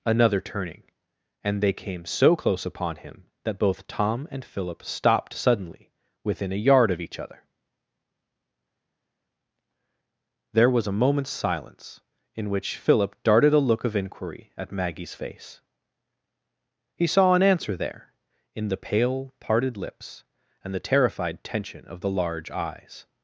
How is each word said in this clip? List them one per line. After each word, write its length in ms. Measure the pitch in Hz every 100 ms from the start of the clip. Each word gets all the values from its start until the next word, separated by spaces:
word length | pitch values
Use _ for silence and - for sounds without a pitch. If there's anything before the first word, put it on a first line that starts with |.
Another 360 | - 113 117 98
turning, 420 | - 104 90 78 _ _ _ _ _ _
and 180 | 104 104
they 120 | 101
came 320 | 95 - 90
so 300 | 85 - 143
close 320 | 170 110 95
upon 300 | 90 - 87 82
him 280 | - - _ _
that 160 | - 98
both 280 | 101 92 -
Tom 400 | - 104 117 143
and 140 | 139
Philip 360 | - - 90 85
stopped 500 | - - 120 113 -
suddenly 580 | - 127 113 87 - _ _ _ _
within 300 | 107 95 95
a 120 | 98
yard 240 | 117 135 110
of 120 | 87
each 180 | 85 -
other. 240 | - - _ _ _ _ _ _ _ _ _ _ _ _ _ _ _ _ _ _ _ _ _ _ _ _ _ _ _ _ _ _ _
There 160 | 113 123
was 180 | 123 104
a 140 | 101
moment's 300 | 127 143 135
silence, 720 | - 98 82 57 - - - _ _ _
in 160 | - 107
which 260 | 98 - -
Philip 400 | - 123 101 _
darted 300 | - 110 147
a 40 | 151
look 260 | 135 113
of 120 | 120 104
inquiry 560 | 95 - 90 - - -
at 160 | 92
Maggie's 420 | 98 90 85 85
face. 480 | - 69 - - - _ _ _ _ _ _ _ _ _ _ _ _ _
He 120 | _ 170
saw 260 | - 185
an 100 | 180
answer 340 | 196 185 - 90
there, 360 | 78 - - _ _ _ _
in 140 | 110 107
the 80 | 95
pale, 560 | - 107 123 131 135 _
parted 380 | - 113 131 110
lips, 460 | 87 _ - - _ _ _ _
and 120 | 98
the 60 | 95
terrified 640 | - 139 123 - 87 85
tension 440 | - 113 98 80 -
of 160 | 90
the 80 | 101
large 400 | 95 87 82 80
eyes. 560 | 90 82 78 - - - _